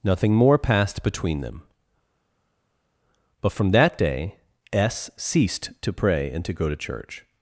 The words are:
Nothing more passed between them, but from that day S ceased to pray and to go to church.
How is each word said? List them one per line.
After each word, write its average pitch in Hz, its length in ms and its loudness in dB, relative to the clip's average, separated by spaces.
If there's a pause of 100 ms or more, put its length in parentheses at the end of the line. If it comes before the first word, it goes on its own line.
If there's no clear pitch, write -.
Nothing 101 300 2
more 127 240 6
passed 101 460 0
between 80 380 -2
them, 64 220 -10 (1800)
but 101 120 0
from 98 200 0
that 139 260 4
day 76 380 -2 (360)
S 107 440 -2
ceased - 540 -2 (120)
to 101 100 -4
pray 76 380 0
and 82 140 -6
to 95 80 -6
go 82 160 -2
to 73 80 -4
church. - 480 -12 (160)